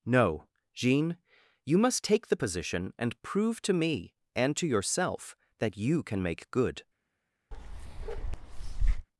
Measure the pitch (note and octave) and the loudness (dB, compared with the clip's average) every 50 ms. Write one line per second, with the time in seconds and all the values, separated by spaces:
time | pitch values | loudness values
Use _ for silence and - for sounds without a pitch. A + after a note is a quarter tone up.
0 | _ A2+ B2 B2+ A#2 F2+ D#2 D2+ - _ _ _ _ _ _ - - B2+ C3 C#3+ | _ 4 4 6 6 4 2 -2 -10 _ _ _ _ _ _ 0 2 2 4 4
1 | D#3 E3+ E3+ _ _ _ _ _ _ _ _ _ _ C3 D3+ F#3 A3+ B3+ B3 - | 2 -2 -4 _ _ _ _ _ _ _ _ _ _ 2 2 4 4 4 2 -2
2 | - - G#3 A#3 - - G3+ - C#3 G#2 E2+ F2+ D#2+ - - F2 F2+ F#2+ - - | 2 2 2 2 4 0 0 0 0 -2 -2 -4 -4 -4 -4 -4 -4 -6 -6 -4
3 | A#2+ A#2 - _ - - - G3 G#3+ A3+ A3+ - - - F#3+ E3+ D#3+ E3 D#3 G2 | -4 -4 -4 _ -12 -4 -2 0 0 0 -2 -2 -2 0 0 2 0 0 -2 -4
4 | E2 - _ _ _ _ _ A#2 B2 C#3 D3+ - F3+ D#3+ A#2+ G2+ F#2+ - - - | -6 -12 _ _ _ _ _ 0 0 0 0 -2 0 0 0 0 0 0 -2 -2
5 | F3+ C#3+ F#2 - - - - _ _ _ _ _ A#2 A2 - G2+ G#2 C3 E3 D#3 | -2 -2 -4 -6 -10 -18 -20 _ _ _ _ _ -4 -4 -2 -2 0 0 0 0
6 | - - A2+ G2 F#2 E2+ E2 - - _ - B2 B2 F2 D2 - - _ _ _ | 0 -2 -4 -2 -2 -2 -4 -4 -10 _ -2 0 0 0 -2 -8 -16 _ _ _
7 | _ _ _ _ _ _ _ _ _ _ - - - - - - - - - - | _ _ _ _ _ _ _ _ _ _ -14 -14 -12 -12 -12 -12 -12 -12 -10 -10
8 | - - - - - - - - - - - - - - - - - - - - | -8 -8 -6 -6 -4 -6 -6 -6 -10 -10 -10 -6 -6 -4 2 6 6 6 6 6
9 | - _ _ | 0 _ _